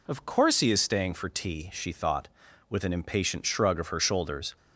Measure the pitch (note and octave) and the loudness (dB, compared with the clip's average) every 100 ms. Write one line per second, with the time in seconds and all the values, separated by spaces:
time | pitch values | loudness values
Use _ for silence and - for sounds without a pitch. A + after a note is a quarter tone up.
0 | - C#3+ - - D#4 - B2+ G2+ - G2+ | -6 -8 -2 4 4 6 4 4 2 2
1 | F#2 F2 F#2 - F#2+ D#2 E2+ - F2 E2+ | 0 -4 -6 -4 -6 -6 -8 -8 -8 -2
2 | E2 C#2+ - _ - - _ G2+ F#2+ F2 | 0 0 -4 _ -20 -20 _ -2 0 -2
3 | E2 G#2 F#2 - - - G#2 E2 D#2+ E2+ | 0 0 0 -2 -4 2 2 2 -4 0
4 | - F#2+ D#2+ C#2+ - - _ | 0 0 -2 -6 -8 -12 _